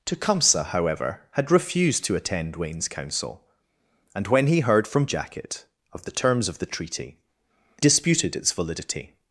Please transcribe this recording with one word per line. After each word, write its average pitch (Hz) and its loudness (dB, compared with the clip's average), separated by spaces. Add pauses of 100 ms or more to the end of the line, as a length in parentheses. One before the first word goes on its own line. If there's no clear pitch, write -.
Tecumseh, 165 2
however, 80 -2 (100)
had 139 0
refused 175 2
to 98 0
attend 82 -4
Wayne's 80 -6
council, - -8 (720)
and 98 -4
when 131 4
he 165 4
heard 110 4
from 143 2
Jacket - -8 (280)
of - -12
the - -10
terms 123 2
of 85 -8
the - -4
treaty, - -10 (600)
disputed 147 2
its - -2
validity. 80 -6 (140)